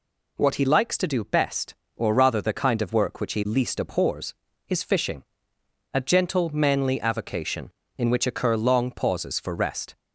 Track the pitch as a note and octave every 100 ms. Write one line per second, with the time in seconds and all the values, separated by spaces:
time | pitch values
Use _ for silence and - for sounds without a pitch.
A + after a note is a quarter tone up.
0 | _ _ _ - C#3+ - C3+ D#3+ A#3 -
1 | E3+ C3 G#2 E3 - - - - _ -
2 | A2+ A2 C3 A2+ G2+ - C3+ A2 G2 A2+
3 | F#2+ - G#2 G#2+ G#2 A#2+ A#2+ - F2 -
4 | E3+ D2 C2 _ _ _ _ F3+ - F#3
5 | - D2 _ _ _ _ _ _ _ C3+
6 | C3 F3+ F#3 F#3 E3+ D3 C#3+ C#3 C3+ C3
7 | A2+ A2+ - F#2 D#2 - C2+ _ _ -
8 | A#2+ A#2+ C3 - B2 A2 A#2 B2+ B2 -
9 | A#2+ F2+ D2 - - F2 F2 - - -
10 | _